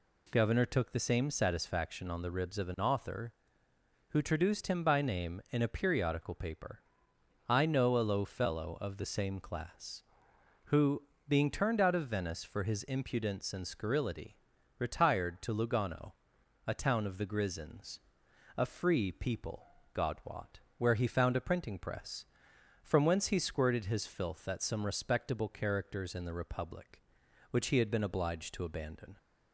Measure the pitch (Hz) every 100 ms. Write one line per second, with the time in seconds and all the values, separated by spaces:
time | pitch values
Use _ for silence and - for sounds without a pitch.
0 | _ _ - 120 110 117 120 131 120 120
1 | - 120 143 - 98 85 - 85 82 -
2 | 92 85 87 92 87 104 90 90 110 135
3 | - 95 117 _ _ _ _ _ _ _
4 | _ 151 147 156 185 208 - 175 165 143
5 | 143 90 87 90 - 120 117 - 190 147
6 | 85 82 - 85 85 80 - - _ _
7 | _ _ _ _ - 123 160 147 123 123
8 | 110 101 98 - 107 80 80 - 101 98
9 | 98 - 98 95 - 80 76 - - -
10 | _ _ _ _ _ _ - 147 143 143
11 | - _ - 143 143 - 208 226 185 175
12 | 135 104 87 87 - 104 98 104 - 131
13 | 131 120 107 98 - 95 90 - 107 143
14 | 120 82 - _ _ _ _ _ 123 -
15 | 165 110 87 87 - 107 113 117 98 80
16 | - _ _ _ _ _ - - 139 117
17 | 104 92 101 104 101 85 76 95 - -
18 | _ _ _ _ - - 127 - 175 156
19 | 98 - - 110 - - - - _ -
20 | 80 76 - - - - _ _ 120 113
21 | 120 - 127 127 - 180 - 95 - -
22 | - - - _ - - - _ - 151
23 | 151 196 - 185 - - 127 120 98 110
24 | - - 87 82 - 92 - 107 104 -
25 | - 120 - 113 107 - 107 101 - 101
26 | 92 90 87 85 82 - 85 85 - -
27 | _ _ _ _ - 123 - 131 110 110
28 | 104 95 85 85 - - 87 80 76 -
29 | - 95 _ _ _